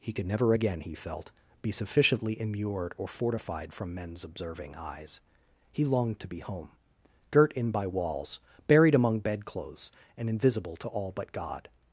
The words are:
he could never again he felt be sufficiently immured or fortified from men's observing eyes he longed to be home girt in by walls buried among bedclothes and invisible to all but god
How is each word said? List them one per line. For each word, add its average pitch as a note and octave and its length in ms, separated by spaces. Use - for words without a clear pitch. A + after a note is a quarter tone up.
he - 100
could G2 140
never G#2+ 280
again G#2+ 300
he D#2+ 140
felt D#2+ 360
be G#2+ 120
sufficiently A2 640
immured G#2 580
or F#2+ 100
fortified F2+ 640
from F2+ 200
men's E2+ 300
observing D#2+ 540
eyes D2+ 420
he D3 120
longed B2 380
to - 60
be F2 120
home E2+ 320
girt D3+ 220
in A#2 180
by G#2 140
walls E2+ 540
buried D#3 280
among A#2 240
bedclothes G#2 720
and A#2 120
invisible A2 480
to - 100
all G2+ 240
but - 220
god D#2 360